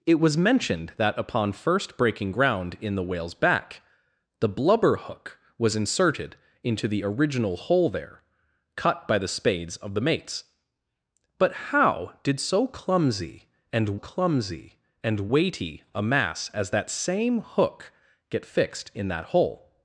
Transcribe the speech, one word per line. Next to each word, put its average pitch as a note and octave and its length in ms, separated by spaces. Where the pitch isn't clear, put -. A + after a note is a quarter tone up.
It E3 100
was D3+ 220
mentioned E3+ 600
that G#2+ 200
upon G#2+ 340
first - 440
breaking G#2+ 360
ground F#2+ 500
in G2+ 140
the F#2+ 80
whale's F2 320
back, - 460
the A2 100
blubber D3+ 460
hook - 440
was A2 180
inserted G#2+ 600
into A#2+ 240
the G#2 160
original A2+ 520
hole F3 340
there E2+ 340
cut - 320
by A2 100
the F#2+ 100
spades E2+ 500
of G2+ 160
the G#2 60
mates. - 460
But F#3 140
how - 720
did C#3 160
so G#3+ 260
clumsy C#3 840
and G#2 260
clumsy A2+ 840
and G#2 260
weighty C3+ 520
a G#2+ 80
mass A2+ 500
as G2+ 180
that G#2 200
same A3 500
hook - 520
get - 160
fixed - 500
in G2+ 140
that E2 180
hole? - 440